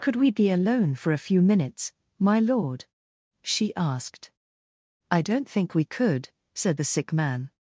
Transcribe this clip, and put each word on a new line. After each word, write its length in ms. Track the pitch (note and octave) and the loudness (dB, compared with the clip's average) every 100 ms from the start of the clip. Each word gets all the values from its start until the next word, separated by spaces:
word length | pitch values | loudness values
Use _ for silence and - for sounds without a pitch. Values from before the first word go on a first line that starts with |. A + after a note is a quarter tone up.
"Could 140 | - | -2
we 160 | B3 C#4 | 2 2
be 180 | G#3+ G3+ | 4 2
alone 460 | F3+ F#3+ B3 E3+ | 2 2 2 0
for 180 | C3+ E3 | 0 -2
a 40 | D3+ | -2
few 240 | - F#3 | 2 4
minutes, 500 | F#3 G#3 C3 - - _ _ _ | 4 4 0 -6 -14 _ _ _
my 220 | G3 A3 | 2 2
lord?" 460 | A3 B3+ D3 B2+ - _ _ _ _ _ | 2 0 -2 -8 -14 _ _ _ _ _
she 280 | - - G#3+ | -8 -4 -2
asked. 560 | - D#3+ B2+ - - - _ _ _ _ _ _ _ _ | -2 -2 -4 -8 -18 -20 _ _ _ _ _ _ _ _
"I 100 | F3 | 0
don't 260 | E3 B3 C#4 | 2 -2 -2
think 280 | G#3 F3 | -2 0
we 100 | E3 | 0
could," 440 | D3+ - B3 C3 - _ _ | -2 -2 0 0 -4 _ _
said 240 | - F3 D3 | -4 -2 -2
the 80 | |
sick 280 | C#3+ - - | -2 -4 -2
man. 380 | D#3+ D3+ B2+ C3+ _ | -2 -2 -4 -8 _